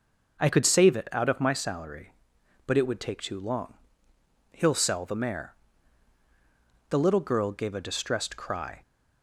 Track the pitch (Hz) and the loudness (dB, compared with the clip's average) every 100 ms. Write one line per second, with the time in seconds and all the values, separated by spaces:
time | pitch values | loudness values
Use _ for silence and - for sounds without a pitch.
0 | _ _ _ - 151 160 - - 185 117 | _ _ _ 0 2 4 4 8 6 6
1 | - 120 120 123 131 135 - 87 80 73 | -6 -2 0 2 0 0 -6 -8 -10 -14
2 | - _ _ _ _ _ - 131 127 113 | -18 _ _ _ _ _ 0 0 2 -4
3 | - 101 - 98 101 123 - - _ _ | -6 -8 -10 -8 -6 -6 -6 -16 _ _
4 | _ _ _ _ _ - 165 139 - 90 | _ _ _ _ _ 0 2 2 0 -2
5 | 90 104 120 90 78 _ _ _ _ _ | -4 -4 -2 -4 -10 _ _ _ _ _
6 | _ _ _ _ _ _ _ _ _ 147 | _ _ _ _ _ _ _ _ _ 2
7 | 170 196 147 117 104 101 110 98 90 - | 2 2 2 0 0 -2 -6 -4 -6 -8
8 | - 113 - - - 92 78 - _ _ | -4 -4 -4 -10 -8 -6 -6 -12 _ _
9 | _ _ | _ _